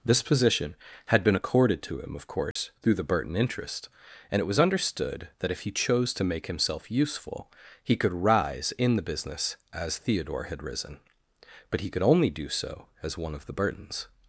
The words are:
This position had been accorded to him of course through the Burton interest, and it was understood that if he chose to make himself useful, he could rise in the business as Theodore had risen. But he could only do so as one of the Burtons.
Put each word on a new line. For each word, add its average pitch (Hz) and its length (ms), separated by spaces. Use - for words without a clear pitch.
This - 200
position 117 520
had 107 160
been 98 120
accorded 107 500
to 71 160
him 69 160
of 71 100
course - 460
through 113 120
the 87 100
Burton 76 320
interest, - 540
and 101 80
it 87 60
was 101 140
understood 165 680
that 87 120
if - 100
he 101 100
chose 123 420
to 101 100
make 85 220
himself - 440
useful, - 600
he 120 140
could 92 160
rise 87 640
in 120 180
the 98 60
business 76 560
as 82 240
Theodore 76 460
had 73 200
risen. 71 360
But - 120
he 98 80
could 90 140
only 147 260
do 73 180
so - 380
as 78 140
one 80 160
of 73 120
the 69 80
Burtons. - 540